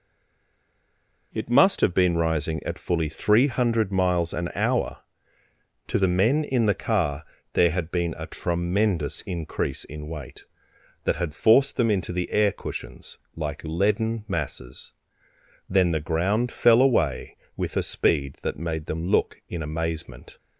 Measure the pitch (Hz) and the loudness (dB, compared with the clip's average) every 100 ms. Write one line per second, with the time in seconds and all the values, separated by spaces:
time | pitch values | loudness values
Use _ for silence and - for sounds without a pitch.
0 | _ _ _ _ _ _ _ _ _ _ | _ _ _ _ _ _ _ _ _ _
1 | _ _ _ 110 - 120 190 - 101 92 | _ _ _ -8 2 4 4 2 0 4
2 | 90 85 82 80 78 80 80 85 - 82 | 4 4 2 0 -2 -4 -4 -6 -2 0
3 | 78 - - 110 135 120 120 113 101 95 | 0 -2 2 4 4 0 0 2 0 2
4 | 92 90 85 78 87 - 110 127 62 - | 2 2 0 -2 -4 -2 0 0 -2 -8
5 | _ _ _ _ _ _ _ _ - 104 | _ _ _ _ _ _ _ _ -4 0
6 | 95 90 110 151 151 127 107 98 - 107 | 2 2 2 2 0 2 2 0 0 0
7 | 78 71 - _ _ - 85 87 80 87 | 0 -4 -12 _ _ 2 2 2 -2 -2
8 | 87 85 82 - 90 87 87 95 110 87 | -2 -4 -8 -6 -2 0 0 2 2 2
9 | 71 - - 85 80 - 78 71 - 76 | -2 -6 -4 -4 -4 -2 -2 -2 -8 -8
10 | 76 78 65 - - _ _ _ _ _ | -6 -6 -8 -14 -20 _ _ _ _ _
11 | - - 85 - 110 117 - - 113 98 | -4 -2 -4 0 4 6 4 0 0 0
12 | - 87 - 104 104 - 78 - 60 62 | 0 -4 -2 0 0 0 -6 -6 -10 -12
13 | - - _ - 76 73 78 82 104 104 | -14 -16 _ -6 -6 -4 -6 0 0 2
14 | 113 113 107 85 71 - 62 65 - _ | -2 -4 -4 -4 -4 -8 -12 -12 -16 _
15 | _ _ _ _ _ _ _ 95 90 80 | _ _ _ _ _ _ _ 2 4 0
16 | 76 80 90 110 123 - 120 117 135 113 | 0 -2 0 0 -2 2 4 6 4 4
17 | 71 65 64 _ _ - 87 98 - - | 0 -4 -12 _ _ -4 -2 -2 -2 0
18 | 107 80 69 - 80 - 85 80 78 82 | 2 2 -4 -6 -6 -4 -4 -4 -4 -4
19 | 87 101 - - _ 85 78 80 82 82 | 2 0 0 -16 _ -6 -4 -2 -2 -4
20 | - 64 78 - _ | -8 -14 -16 -20 _